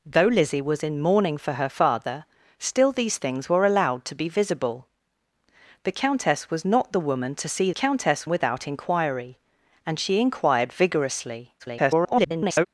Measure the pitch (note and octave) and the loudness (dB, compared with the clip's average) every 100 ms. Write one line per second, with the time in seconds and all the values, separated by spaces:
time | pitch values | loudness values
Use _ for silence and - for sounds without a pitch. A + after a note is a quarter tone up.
0 | D3+ D#3+ G3 A3+ D3+ C#3+ C#3 D3+ D#3 D3 | 2 4 6 4 2 0 -2 -2 -2 -2
1 | D#3+ G#3 F#3+ D3 - C3+ C#3 - D#3+ A#2 | 2 4 2 -2 -6 -4 -4 2 2 2
2 | B2+ C3+ - _ _ _ - - C4+ C4 | -4 -10 -14 _ _ _ -4 2 2 2
3 | A3+ - C3+ C3 C3+ F3 G3+ G3+ D#3 B2 | -2 -2 -4 -4 0 2 4 2 0 -2
4 | - C#3 E3 G#3 G#3 D#3+ B2 A#2+ - _ | -8 -6 -4 -2 -2 -2 -2 -4 -16 _
5 | _ _ _ _ _ _ - _ - - | _ _ _ _ _ _ -20 _ -8 -2
6 | C4+ C4+ F3 D3 - E3 F#3 A#3+ - G3 | -2 0 0 0 -2 -4 0 0 2 -2
7 | D3+ C3 B2+ C#3+ D3+ - F#3+ E3+ C4+ C4+ | -2 -2 -4 -6 -8 -2 -2 0 -2 0
8 | E3+ D3 - E3+ B2 B2+ - C#3+ - F3 | 0 -2 -2 -2 0 -2 -6 -8 -2 0
9 | D#3 B2+ B2 B2+ _ _ _ _ - D#3 | 0 -4 -8 -18 _ _ _ _ -6 -6
10 | - F#3+ B3+ - D3+ B2 B2 - F3+ E3 | 0 2 2 2 2 2 0 2 2 2
11 | C3+ - B2+ A#2 A#2+ _ - A#2+ C#3 D#3+ | -2 -4 -8 -12 -14 _ -12 0 2 2
12 | F3 B3 F3 E3 F3 D#3 F3 | 2 2 2 0 0 0 0